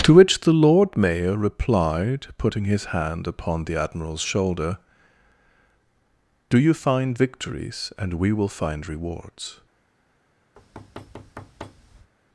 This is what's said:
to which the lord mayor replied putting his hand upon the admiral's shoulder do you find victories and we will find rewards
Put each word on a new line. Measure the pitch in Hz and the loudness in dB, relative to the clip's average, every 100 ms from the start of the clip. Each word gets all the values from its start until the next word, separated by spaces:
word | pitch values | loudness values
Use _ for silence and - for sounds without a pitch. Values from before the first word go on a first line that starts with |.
to | - | 10
which | 165 190 - | 8 8 6
the | - | 2
lord | 160 151 175 202 - | 4 6 6 2 2
mayor | 95 85 90 104 | 0 2 0 0
replied | 104 - - 104 80 80 104 135 - - | -2 -2 0 2 2 0 -2 -4 -10 -4
putting | 113 110 | -4 -2
his | 101 104 | -2 -2
hand | - 90 78 82 87 | -2 -4 -4 -6 -8
upon | - - 82 | -6 -4 -4
the | 80 | -4
admiral's | 80 78 85 80 80 | -4 -4 -6 -8 -8
shoulder | - 104 92 87 80 92 _ _ _ _ _ _ _ _ _ _ _ _ _ _ _ _ _ | -4 -2 -2 -2 -4 -6 _ _ _ _ _ _ _ _ _ _ _ _ _ _ _ _ _
do | 123 | 2
you | 151 | 4
find | 156 143 131 131 | 2 0 -2 -2
victories | 117 131 - - - - - - - | -2 -2 -2 -12 -10 -10 -12 -14 -8
and | 92 | -6
we | 85 98 | -2 0
will | 107 101 | 0 -4
find | - 80 76 76 | -4 -6 -6 -10
rewards | 78 85 82 - - - - _ _ _ _ _ _ _ _ _ - _ - - - - - - - - _ - _ _ - _ _ _ | -10 -8 -10 -14 -18 -18 -18 _ _ _ _ _ _ _ _ _ -20 _ -20 -18 -20 -18 -20 -20 -20 -20 _ -18 _ _ -20 _ _ _